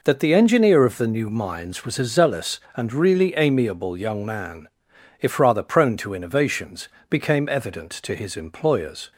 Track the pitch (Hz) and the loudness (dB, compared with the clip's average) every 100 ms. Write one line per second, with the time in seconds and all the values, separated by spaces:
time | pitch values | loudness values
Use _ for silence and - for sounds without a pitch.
0 | - 139 156 180 226 240 214 165 123 - | 0 0 4 4 6 6 6 6 4 2
1 | 117 110 107 113 98 85 87 90 123 - | -2 -2 -4 -4 -6 -8 -10 -10 -8 -6
2 | 123 139 160 85 - - _ - 117 131 | -2 2 2 0 -6 -10 _ -6 -4 0
3 | 185 185 185 156 147 131 117 87 92 90 | 2 4 2 2 2 2 0 -4 -8 -6
4 | 107 104 104 107 87 82 78 _ _ _ | -6 -6 -6 -8 -10 -14 -20 _ _ _
5 | - _ 131 - 131 107 - 160 139 104 | -20 _ -4 4 4 4 2 2 4 0
6 | 104 95 85 139 143 - 98 90 - _ | -6 -8 -4 0 0 -2 -8 -14 -18 _
7 | _ 151 - 147 143 139 101 85 80 - | _ -2 0 0 0 -4 -4 -10 -12 -12
8 | - 98 98 - 80 - 156 123 76 - | -8 -8 -6 -10 -12 -2 0 0 -2 -10
9 | - | -16